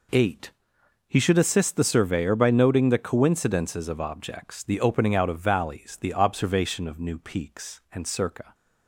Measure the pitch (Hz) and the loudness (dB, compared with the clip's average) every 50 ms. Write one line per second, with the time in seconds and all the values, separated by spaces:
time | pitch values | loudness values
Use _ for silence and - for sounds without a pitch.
0 | _ _ - 127 120 95 - _ - - _ _ _ _ _ _ _ _ _ _ | _ _ 2 2 2 2 -2 _ -20 -20 _ _ _ _ _ _ _ _ _ _
1 | _ _ - 139 - - 170 175 165 - - 196 185 - - 160 143 - - 123 | _ _ 0 2 4 4 4 4 4 4 2 0 0 0 0 0 0 2 2 2
2 | 101 87 90 85 85 92 107 110 120 120 120 120 127 131 131 135 131 127 120 113 | 2 2 0 0 2 0 2 4 4 4 6 6 4 4 4 4 2 2 2 0
3 | - - - 120 131 160 175 160 - 117 98 87 82 - - 87 80 82 80 76 | 0 -2 2 2 4 2 2 0 0 -2 0 0 -2 -4 -6 -8 -6 -6 -6 -6
4 | 80 76 80 87 - - - - - - - - - - 101 95 120 117 113 - | -6 -8 -8 -10 -12 -14 -14 -14 -16 -18 -18 -14 -6 -6 -2 0 0 0 2 2
5 | 113 107 104 95 92 90 82 80 87 104 98 95 98 78 73 - _ - - - | 0 2 2 2 0 0 -2 -4 0 0 0 0 0 -4 -8 -14 _ -18 -12 -8
6 | - 92 87 95 98 101 - - - 92 95 95 90 - - - 87 80 76 82 | -6 -6 0 2 0 0 2 -2 -4 0 0 0 0 -2 -4 -6 -8 -8 -8 -8
7 | 85 85 82 78 _ - - 98 73 71 _ - - - - - _ _ - 92 | -8 -8 -8 -8 _ -8 -8 -8 -8 -8 _ -16 -16 -16 -16 -18 _ _ -12 -10
8 | 85 - - - 98 85 _ - - - _ _ _ _ _ _ _ | -8 -8 -4 -4 -4 -4 _ -12 -20 -20 _ _ _ _ _ _ _